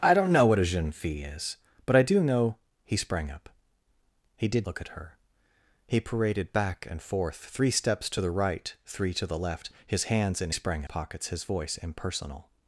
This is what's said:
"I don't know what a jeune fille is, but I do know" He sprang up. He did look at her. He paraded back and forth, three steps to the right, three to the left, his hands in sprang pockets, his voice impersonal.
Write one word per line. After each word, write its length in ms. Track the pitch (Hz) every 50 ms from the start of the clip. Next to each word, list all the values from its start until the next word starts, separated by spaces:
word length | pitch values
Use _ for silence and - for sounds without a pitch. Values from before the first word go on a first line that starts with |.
| -
"I 100 | 175 180
don't 180 | 202 190 185
know 140 | 175 147 123
what 140 | 110 110 98
a 40 | 90
jeune 280 | 85 90 87 80 78
fille 340 | 76 - - 85 76 73 71
is, 320 | 71 76 76 - - - _ _ _ _ _ _
but 100 | - 123
I 60 | 127
do 220 | 131 - 196 202 170
know" 340 | 143 127 120 117 113 110 _ _ _ _ _ _
He 140 | - 107
sprang 320 | 101 - _ 95 85 78 71
up. 200 | 71 - _ - _ _ _ _ _ _ _ _ _ _ _ _ _ _ _ _ _
He 120 | _ 113
did 200 | 107 113 120 98
look 140 | 95 85 -
at 80 | 87 -
her. 300 | - - 80 82 - _ _ _ _ _ _ _ _ _ _ _ _ _ _
He 140 | _ - 117
paraded 520 | - - 120 113 110 107 104 104 90 -
back 340 | - 107 101 95 92 _ - -
and 100 | 85 80
forth, 360 | - - - 95 90 80 -
three 340 | - - - - - 135 131
steps 400 | 120 - - 120 107 - - -
to 100 | - -
the 100 | 95 87
right, 440 | 85 95 98 95 82 - _ - - _ _
three 300 | - - - 101 92 90
to 120 | - 101
the 120 | 80 82 80
left, 320 | 92 87 80 - - - _ - _
his 180 | - 107 92 -
hands 380 | - 113 110 104 98 90 -
in 80 | 95 82
sprang 320 | 80 - - 92 82 78 71
pockets, 440 | 69 - 85 76 - - 78 -
his 160 | - 90 82 -
voice 340 | - 98 87 78 78 -
impersonal. 720 | - - 82 78 - - 92 - - 80 71 69 71 - _ _ _ _